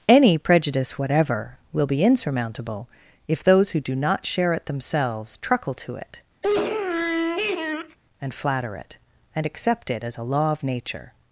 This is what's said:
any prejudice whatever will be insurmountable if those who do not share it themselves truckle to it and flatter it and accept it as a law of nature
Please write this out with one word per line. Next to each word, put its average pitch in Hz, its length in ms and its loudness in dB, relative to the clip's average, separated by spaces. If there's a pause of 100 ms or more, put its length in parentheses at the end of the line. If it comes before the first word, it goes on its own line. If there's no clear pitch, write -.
any 226 300 8
prejudice 147 600 2
whatever 127 600 0 (140)
will 151 140 2
be 139 180 0
insurmountable 120 880 0 (380)
if 156 160 -2
those 190 280 6
who 160 80 -2
do 131 160 -4
not 147 300 -2
share 180 280 0
it 156 120 -4
themselves 127 720 -4
truckle - 380 -2
to - 200 -10
it - 240 -16 (2000)
and 135 140 -6
flatter 123 420 -4
it - 220 -14 (380)
and 156 100 -2
accept - 440 -2
it 117 140 -4
as 117 140 -8
a 117 60 -8
law 147 280 0
of 147 120 -4
nature 123 500 -6 (180)